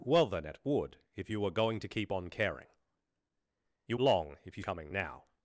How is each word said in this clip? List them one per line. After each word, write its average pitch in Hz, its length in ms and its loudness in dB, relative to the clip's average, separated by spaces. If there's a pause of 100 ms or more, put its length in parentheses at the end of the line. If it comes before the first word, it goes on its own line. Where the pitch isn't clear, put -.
"Well, 151 220 6
then, 90 200 -2
it 76 180 -10
would 117 340 0 (160)
if - 160 -8
you 107 100 -2
were 101 120 2
going 110 280 0
to 101 80 -6
keep 104 240 -4
on 90 200 -4
caring. 78 360 -2 (1160)
You 117 140 -2
long, 90 460 2
if - 140 -14
you 104 40 -8
coming 85 320 -6
now." 80 320 -4 (200)